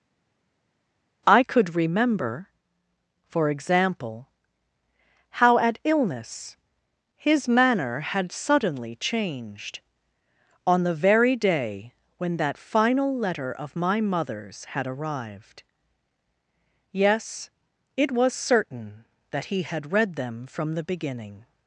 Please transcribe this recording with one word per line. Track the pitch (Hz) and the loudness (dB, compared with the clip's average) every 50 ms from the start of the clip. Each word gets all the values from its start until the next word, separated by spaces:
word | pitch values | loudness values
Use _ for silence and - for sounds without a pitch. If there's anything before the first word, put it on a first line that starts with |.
| _ _ _ _ _ _ _ _ _ _ _ _ _ _ _ _ _ _ _ _ _ _ _ _ _ | _ _ _ _ _ _ _ _ _ _ _ _ _ _ _ _ _ _ _ _ _ _ _ _ _
I | - 196 233 | 6 6 6
could | 262 - - 254 202 170 160 | 6 4 4 2 2 4 0
remember, | 170 165 165 170 208 240 247 220 190 135 113 113 147 196 _ _ _ _ _ _ _ _ _ _ _ _ _ _ _ _ _ | 0 0 0 2 0 2 0 0 0 -2 -4 -4 -6 -10 _ _ _ _ _ _ _ _ _ _ _ _ _ _ _ _ _
for | - 170 156 147 | -2 0 2 2
example, | 147 143 - - 180 180 185 190 180 _ 131 113 110 113 135 _ _ _ _ _ _ _ _ _ _ _ _ _ _ _ _ _ _ _ _ _ | 0 -2 0 2 2 4 4 2 0 _ -8 -10 -10 -12 -16 _ _ _ _ _ _ _ _ _ _ _ _ _ _ _ _ _ _ _ _ _
how | - - 240 247 233 - | 2 4 6 6 6 6
at | 226 233 226 - | 4 2 0 0
illness | _ 311 320 302 254 185 135 117 113 - - - - - - _ _ _ _ _ _ _ _ _ _ _ _ | _ 0 2 2 2 0 -2 -6 -8 -12 -14 -16 -16 -18 -20 _ _ _ _ _ _ _ _ _ _ _ _
his | _ - 294 311 294 - 247 | _ 0 2 2 2 2 2
manner | 233 247 254 254 240 190 139 120 117 135 | 4 4 6 4 4 2 0 -2 -4 -6
had | 151 - - 196 185 175 | -6 -4 -2 -2 -4 -4
suddenly | - - - - 294 285 226 185 147 127 117 113 117 | -8 -10 0 2 2 2 2 0 -2 -4 -8 -10 -10
changed | _ - - - 226 214 180 143 127 117 107 104 104 - - - - _ _ _ _ _ _ _ _ _ _ _ _ _ _ _ _ _ | _ -6 -4 -2 -2 -2 -2 -4 -8 -10 -12 -14 -14 -14 -14 -16 -16 _ _ _ _ _ _ _ _ _ _ _ _ _ _ _ _ _
on | 180 180 185 175 | 2 2 4 2
the | 175 170 | 0 0
very | 151 160 190 214 226 233 254 262 | 2 4 4 6 6 4 4 2
day | 226 - 196 170 147 123 110 104 98 104 123 _ _ _ _ _ _ | 2 2 2 2 2 -2 -4 -6 -10 -14 -18 _ _ _ _ _ _
when | 175 175 175 | -4 -4 -2
that | 160 156 143 - | -2 -2 -2 -4
final | - - - - 220 214 233 254 269 277 277 269 | -6 -14 0 2 2 4 4 2 2 0 -2 -2
letter | 254 220 185 165 151 135 127 | -2 -2 -4 -4 -4 -6 -8
of | - - 147 143 _ | -6 -8 -10 -8 _
my | 170 175 180 202 220 | -2 0 0 0 0
mother's | 220 202 185 170 156 131 113 104 107 101 - - - | 0 0 0 -2 -2 -4 -6 -10 -10 -14 -16 -18 -18
had | - - 143 127 | -8 -6 -6 -4
arrived. | 131 131 135 156 156 151 135 120 107 101 98 - _ _ - _ _ _ _ _ _ _ _ _ _ _ _ _ _ _ _ _ _ _ _ _ _ _ _ _ _ | -4 -6 -6 -6 -6 -6 -6 -8 -10 -12 -16 -18 _ _ -20 _ _ _ _ _ _ _ _ _ _ _ _ _ _ _ _ _ _ _ _ _ _ _ _ _ _
Yes, | - 190 196 202 214 220 - - - - - - _ _ _ _ _ _ _ _ _ | -2 2 4 4 2 2 -2 -12 -14 -14 -16 -18 _ _ _ _ _ _ _ _ _
it | - 285 277 | 0 0 0
was | 254 240 247 262 - | 2 2 2 2 0
certain | - - - 262 220 - _ 135 120 110 104 104 107 113 _ _ _ _ _ | -4 0 2 2 2 2 _ -10 -10 -10 -12 -14 -18 -20 _ _ _ _ _
that | - 143 - | -6 -6 -4
he | - 202 190 | -4 -4 -4
had | 160 - 165 156 143 147 | -4 -4 -6 -8 -6 -2
read | 180 208 226 196 160 | 0 0 0 0 -2
them | 143 127 123 113 117 123 | -6 -6 -6 -6 -10 -12
from | 135 - - 156 156 160 | -10 -6 -6 -4 -4 -4
the | 165 156 | -4 -4
beginning. | - 185 165 160 143 127 120 110 104 101 98 110 _ _ _ _ | -6 -6 -6 -4 -6 -6 -8 -10 -12 -16 -18 -20 _ _ _ _